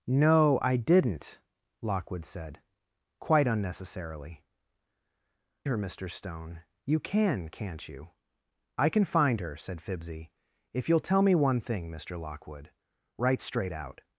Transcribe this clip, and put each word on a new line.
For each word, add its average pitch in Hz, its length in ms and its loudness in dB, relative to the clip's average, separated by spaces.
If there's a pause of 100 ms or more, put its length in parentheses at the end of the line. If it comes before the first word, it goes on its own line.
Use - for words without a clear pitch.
"No, 151 540 6
I 127 160 2
didn't!" 123 600 2 (420)
Lockwood 92 440 -4
said, 80 360 -10 (580)
quite 151 280 4
unnecessarily. 87 960 -4 (1200)
"Her, 127 100 0
Mister 95 320 -4
Stone, 82 520 -10 (240)
you 151 140 0
can, 147 500 0
can't 85 380 -8
you?" 76 220 -12 (680)
"I 143 120 2
can 208 160 2
find 139 340 2
her," 82 180 -6
said 87 240 -8
Fibsy, 82 500 -8 (420)
"if 123 160 -4
you'll 165 180 2
tell 196 160 4
me 190 120 6
one 131 260 4
thing, 87 280 -4
Mister 82 280 -8
Lockwood, 76 540 -10 (480)
right 127 220 2
straight 95 320 -2
out." 76 280 -10 (180)